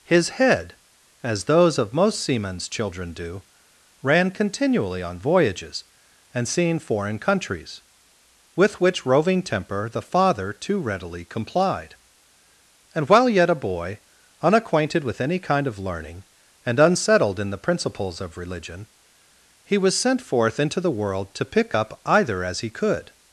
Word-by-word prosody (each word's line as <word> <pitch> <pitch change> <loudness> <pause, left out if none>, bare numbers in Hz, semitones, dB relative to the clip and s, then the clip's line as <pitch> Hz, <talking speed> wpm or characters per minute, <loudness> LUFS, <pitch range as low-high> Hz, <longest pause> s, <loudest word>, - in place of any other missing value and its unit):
His 170 +1 +4
head, 260 0 +2 0.5
as 110 -7 -3
those 165 0 +5
of 115 0 -1
most 205 +6 +2
seamen's 100 - -3
children 90 -6 -6
do, 85 +3 -11 0.6
ran 175 +7 +4
continually 205 - -1
on 90 0 -9
voyages - - +1 0.5
and 120 -1 -3
seeing 165 +5 +1
foreign 105 -4 -4
countries, 170 - -3 0.7
with 200 +2 +3
which 185 -3 +2
roving 165 +8 +3
temper 105 - -5
the 115 0 -6
father 180 - +1
too 200 - -4
readily 90 - -7
complied, 115 - -3 1.0
and 160 -3 -2
while 230 +6 +8
yet 175 -6 +5
a 175 - +4
boy, 95 - -6 0.4
unacquainted 165 -7 +3
with - - -5
any 180 +3 -1
kind 145 -5 0
of 110 -7 -7
learning 90 0 -9 0.4
and 120 +2 -1
unsettled 175 - +5
in 100 -1 -4
the 100 - -7
principles 105 - -3
of 90 -3 -11
religion, 90 +2 -11 0.8
he 200 - +1
was 190 -2 +3
sent 250 +6 +2
forth 115 - 0
into 150 +6 0
the 180 -2 +1
world 100 -5 -5
to - - -3
pick 225 +1 0
up 110 0 -2
either 170 - +3
as 90 0 -4
he 115 - -6
could. 210 - -3
135 Hz, 150 wpm, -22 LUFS, -, 1.0 s, while